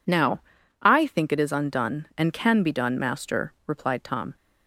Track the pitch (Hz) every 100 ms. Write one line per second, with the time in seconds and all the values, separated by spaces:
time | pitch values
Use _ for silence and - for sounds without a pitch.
0 | - 175 131 - _ _ _ _ 202 277
1 | 302 - 156 151 147 147 147 135 117 151
2 | 156 - 160 - 226 226 165 143 123 127
3 | 131 139 - 110 - _ - 151 131 127
4 | - 123 95 - _ _